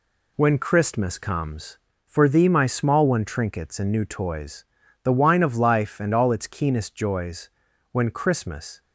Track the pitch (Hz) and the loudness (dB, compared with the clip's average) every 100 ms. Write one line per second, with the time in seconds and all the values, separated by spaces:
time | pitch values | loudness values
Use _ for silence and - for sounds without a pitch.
0 | _ _ _ - 151 143 - 170 156 - | _ _ _ 0 2 2 2 2 2 -2
1 | 92 - - 87 78 78 - - _ _ | -4 -6 -6 -4 -4 -10 -14 -20 _ _
2 | _ - 143 156 180 165 131 - 143 147 | _ 2 4 6 4 4 2 0 2 4
3 | 147 120 104 - 110 - 78 - 101 110 | 4 2 -2 -2 -4 -4 -10 -4 -2 0
4 | 101 - 90 80 73 - _ _ _ _ | -2 -4 -6 -4 -8 -14 _ _ _ _
5 | 131 127 147 175 165 117 117 113 104 - | 0 2 4 4 0 2 2 2 0 -6
6 | 104 113 127 113 - - 143 123 - - | -2 2 2 0 -4 -4 -2 -2 -4 -4
7 | 107 92 87 85 - _ _ _ _ 127 | -4 -2 -6 -10 -18 _ _ _ _ -2
8 | 117 - 185 175 - 76 - - _ | -2 -2 -2 -2 -6 -10 -14 -20 _